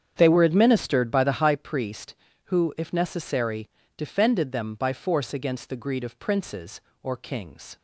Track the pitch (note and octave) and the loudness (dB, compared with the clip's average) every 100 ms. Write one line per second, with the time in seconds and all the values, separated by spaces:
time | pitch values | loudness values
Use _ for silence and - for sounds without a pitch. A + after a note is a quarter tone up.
0 | _ - E3 E3+ E3 F3+ A#3 A3+ - C3 | _ 4 6 8 6 6 6 4 2 0
1 | A#2+ C3+ C3 B2+ D#3 D3 - D3 G#2+ G#2+ | 2 2 0 2 0 0 -4 -4 -4 -8
2 | - _ _ _ _ F3+ E3+ - E3 E3+ | -16 _ _ _ _ -2 0 -4 -4 -2
3 | F3 F3 - C3 A#2 A2 A2 _ _ - | -2 -4 -4 -2 -2 -4 -10 _ _ -12
4 | D3+ - A3+ G#3+ C#3 A#2+ A2 G#2+ C3 C3 | -6 0 2 2 -2 -4 -6 -4 -4 -4
5 | - D#3+ C3 C#3 C3 B2+ - B2+ C#3 C3 | -2 -2 -2 -6 -6 -8 -8 -10 -6 -6
6 | A#2 _ - G3+ - G2 E2+ - _ _ | -6 _ -4 -4 -4 -12 -12 -18 _ _
7 | C3 B2+ - B2 F2+ - - - | -8 -8 -8 -8 -8 -16 -20 -20